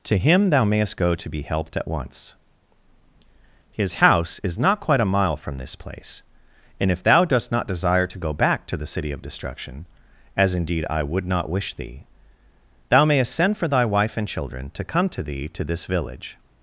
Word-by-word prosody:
To 105 - +2
him 180 - +5
thou 140 -7 +4
mayest 105 -1 +1
go 85 -1 +2
to 80 - -8
be 75 -1 -6
helped 80 +1 -5
at - - -4
once. 75 -6 -6 1.4
His - - -2
house 85 -1 +4
is 90 -4 -3
not 200 +2 +3
quite 155 -10 +2
a - - +3
mile 95 -5 +1
from 75 -2 -9
this 65 0 -5
place, - - -8 0.6
and 95 - +2
if 90 0 -3
thou 175 - +7
dost 125 -8 +1
not 120 - -1
desire 90 0 +1
to 90 +1 -10
go 80 -3 -3
back - - +1
to - - -4
the 75 - -8
City 80 -3 -3
of 70 - -8
Destruction, 70 +6 -8 0.5
as 95 -2 +4
indeed 85 -2 -2
I 80 -1 -1
would 90 +5 -3
not 90 -3 -1
wish 95 +4 -3
thee, 65 +3 -12 0.8
thou - - +7
mayest 140 -5 +3
send 190 +5 +3
for 170 - -1
thy 130 -5 +3
wife 105 0 0
and 105 -2 -2
children 65 -6 -7
to - - -7
come 180 +3 +1
to - - -6
thee 75 0 -7
to - - -6
this 85 0 -2
village. 90 -4 -5
90 Hz, 200 wpm, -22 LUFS, 80-115 Hz, 1.4 s, thou